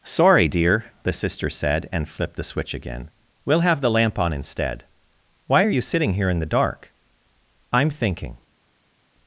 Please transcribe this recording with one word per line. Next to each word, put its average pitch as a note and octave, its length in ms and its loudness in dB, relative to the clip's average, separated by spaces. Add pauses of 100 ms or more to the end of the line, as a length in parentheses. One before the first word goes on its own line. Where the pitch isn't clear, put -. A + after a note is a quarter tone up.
"Sorry, D#3+ 440 4
dear," F2 380 2 (180)
the F#2 100 0
Sister F#2 360 -2
said, D#2 420 -2
and D#2 180 -4
flipped - 260 -6
the D#2 80 -6
switch - 300 -6
again. B1 380 -10 (340)
"We'll D3+ 140 2
have E3+ 220 0
the B2+ 100 2
lamp A2+ 260 2
on E2+ 160 0
instead. C#2 500 -4 (640)
Why D3 180 2
are G#3+ 120 0
you C3 80 0
sitting C#3 340 0
here G2 140 2
in F2 100 2
the D#2 160 -2
dark?" - 380 -2 (800)
"I'm C3+ 160 2
thinking." F2 480 -4 (920)